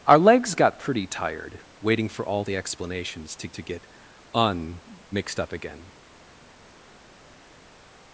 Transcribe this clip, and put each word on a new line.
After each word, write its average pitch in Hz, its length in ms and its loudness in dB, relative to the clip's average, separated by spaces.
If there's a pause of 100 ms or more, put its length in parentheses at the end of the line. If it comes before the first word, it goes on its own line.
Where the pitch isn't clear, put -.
Our 143 100 10
legs 220 380 6
got 127 240 4
pretty 113 260 -2
tired 80 540 -8 (200)
waiting 110 300 0
for - 160 -8
all 101 180 -2
the 104 140 -4
explanations 90 800 -8
to - 140 -12
to - 140 -12
get - 240 -10 (480)
un 90 460 0 (300)
mixed 98 300 -4
up 82 120 -6
again. 82 400 -14 (2250)